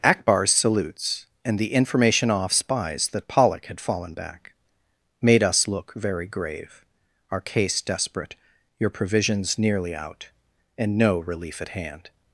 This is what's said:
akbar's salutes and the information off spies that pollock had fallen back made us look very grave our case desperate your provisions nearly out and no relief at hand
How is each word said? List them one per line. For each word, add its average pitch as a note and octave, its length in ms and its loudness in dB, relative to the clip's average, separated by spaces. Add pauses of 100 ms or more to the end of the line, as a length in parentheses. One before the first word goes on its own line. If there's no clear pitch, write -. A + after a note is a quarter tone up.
akbar's G2 480 4
salutes - 760 -2 (180)
and G#2+ 140 -2
the A2 140 -2
information B2 580 4
off F#2+ 220 -2
spies E2 580 -2
that - 180 -8
pollock G#2 380 4
had - 140 -14
fallen F2 340 -6
back E2 400 -14 (680)
made A#2 220 6
us F#2 240 2
look G2 260 -6
very G2 320 -6
grave E2 600 -10 (460)
our F#2 80 -2
case - 420 -2
desperate - 540 -6 (440)
your G#2+ 100 0
provisions G2+ 680 0
nearly G2+ 360 0
out D2+ 360 -12 (480)
and G#2 200 -2
no G#2 220 4
relief E2+ 420 -8
at D#2 80 -10
hand D#2 400 -12 (240)